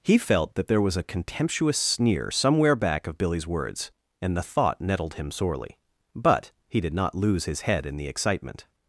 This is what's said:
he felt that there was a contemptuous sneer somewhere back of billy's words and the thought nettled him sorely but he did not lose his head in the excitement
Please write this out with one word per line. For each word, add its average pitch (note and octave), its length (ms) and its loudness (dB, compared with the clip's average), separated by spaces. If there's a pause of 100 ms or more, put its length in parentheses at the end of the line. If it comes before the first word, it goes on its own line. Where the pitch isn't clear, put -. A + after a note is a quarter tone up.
he G#3+ 140 6
felt F2+ 380 0
that F#2+ 120 -2
there G#2+ 140 4
was F#2+ 160 2
a F2 60 -2
contemptuous D3 720 -2
sneer A2 540 0
somewhere D3+ 460 4
back E2 300 0
of D#2+ 120 -8
billy's E2+ 280 0
words D2+ 460 -6 (300)
and F#2 140 0
the F2 60 0
thought - 380 0
nettled F2 360 -2
him D2 140 -6
sorely C#2+ 480 -4 (380)
but C3 360 0 (160)
he A2+ 120 0
did E2 140 -2
not F#2 220 0
lose F#2+ 300 2
his D2+ 160 -4
head D#2+ 240 0
in C#2+ 120 -6
the C#2+ 100 -6
excitement - 580 -4 (220)